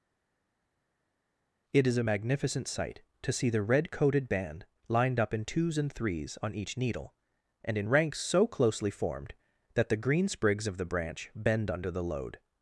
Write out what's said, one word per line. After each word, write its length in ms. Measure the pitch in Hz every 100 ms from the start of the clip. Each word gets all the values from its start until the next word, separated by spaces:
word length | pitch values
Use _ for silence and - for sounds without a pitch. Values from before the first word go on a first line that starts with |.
| _ _ _ _ _ _ _ _ _ _ _ _ _ _ _ _ _
It 120 | 139 131
is 120 | 120
a 60 |
magnificent 680 | 113 104 113 139 139 135 110
sight 340 | - 69 - _ _
to 100 | -
see 160 | - 123
the 140 | 110
red 260 | 101 131 170
coated 400 | - 143 139 131
band 380 | 98 90 78 - _ -
lined 320 | 117 127 120
up 140 | 110
in 120 | 110
twos 340 | 107 165 170 151
and 120 | 147
threes 460 | - 113 82 73 -
on 100 | 107
each 240 | 104 98 -
needle 380 | 127 90 64 _ _ _ _ _
and 120 | -
in 140 | 107 101
ranks 320 | 139 160 -
so 280 | - 175 220
closely 440 | - 120 - 104
formed 420 | - 92 69 69 - _ _ _
that 140 | - 113
the 80 | 110
green 300 | 120 156 190
sprigs 400 | - 107 104 107
of 100 | 92
the 80 |
branch 460 | 87 87 82 85 -
bend 380 | 107 110 110 104
under 180 | 87 92
the 140 | 87
load. 360 | 87 73 60 - _ _